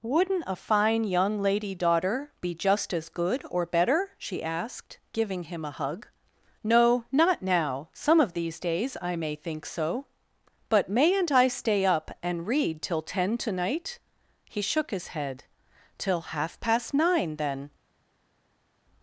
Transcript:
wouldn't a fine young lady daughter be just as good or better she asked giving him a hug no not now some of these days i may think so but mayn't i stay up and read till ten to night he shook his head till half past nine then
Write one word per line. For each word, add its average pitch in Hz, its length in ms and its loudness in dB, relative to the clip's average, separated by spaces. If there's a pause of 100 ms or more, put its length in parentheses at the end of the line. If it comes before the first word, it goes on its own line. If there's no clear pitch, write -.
wouldn't 349 440 0
a 190 80 -4
fine 220 480 2
young 202 400 0
lady 196 320 0
daughter 180 560 0 (100)
be 175 140 -4
just 196 360 0
as 165 160 -2
good 185 440 -2
or 175 160 -2
better 262 500 0
she - 240 -8
asked 165 560 -8 (160)
giving 196 300 -4
him 160 200 -8
a 147 140 -8
hug 160 320 -4 (560)
no 240 480 4
not 330 300 2
now 160 500 0
some 320 300 4
of 202 100 2
these 165 300 -4
days 185 400 -2
i 180 160 -2
may 156 180 -2
think 156 300 -8
so 170 400 -4 (640)
but 208 180 4
mayn't 330 460 2
i 254 160 6
stay 208 360 0
up 170 260 2 (120)
and 175 240 -4
read 208 340 -2
till 160 200 -2
ten 196 380 -2
to - 120 -4
night 190 480 -4 (460)
he - 160 -6
shook 302 300 -2
his 185 160 -6
head 143 360 -4 (540)
till 175 340 -2
half 160 300 -4
past 233 320 0
nine 285 420 2
then 143 340 -4 (1300)